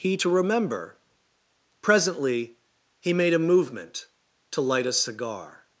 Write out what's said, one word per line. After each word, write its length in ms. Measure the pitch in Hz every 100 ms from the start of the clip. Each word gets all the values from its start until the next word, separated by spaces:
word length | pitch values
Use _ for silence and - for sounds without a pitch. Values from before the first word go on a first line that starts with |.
He 140 | 190
to 140 | 190 175
remember.... 680 | 180 185 226 185 101 85 - _ _ _ _ _ _ _ _
Presently 720 | - 208 185 165 135 120 117 - _ _ _ _
he 120 | 175
made 200 | 175 175
a 120 | 165
movement 600 | 165 180 143 113 85 - - _ _ _ _
to 100 | -
light 240 | 131 131
a 80 | 127
cigar. 760 | 120 - 110 117 101 76 - _ _